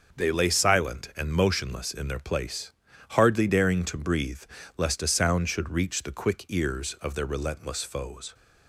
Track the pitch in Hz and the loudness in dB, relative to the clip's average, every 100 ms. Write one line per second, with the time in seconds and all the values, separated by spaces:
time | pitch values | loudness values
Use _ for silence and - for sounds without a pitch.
0 | _ - 82 82 87 - 101 98 73 65 | _ -2 0 2 2 4 4 4 2 -6
1 | - - 76 80 95 90 65 64 - - | -12 -6 0 4 4 2 -4 -8 -8 -6
2 | 69 65 - 76 62 - - _ _ - | -6 -6 -2 -4 -4 -10 -12 _ _ -20
3 | - - 113 113 107 95 95 92 85 76 | -2 6 6 6 4 4 4 2 -2 -6
4 | 76 82 65 65 - - - - 82 - | -2 0 -2 -8 -14 -20 -16 -2 -2 0
5 | 85 - 87 87 85 - 71 80 92 - | -2 2 4 2 0 -2 -2 -2 -2 -4
6 | - - 107 98 - 92 71 65 67 - | -8 -2 -2 -2 -4 -2 0 -2 -8 -6
7 | 76 71 69 69 76 73 71 - - 71 | -6 -4 -4 -4 -4 -6 -8 -8 -8 -8
8 | 69 69 - - _ _ | -8 -12 -16 -18 _ _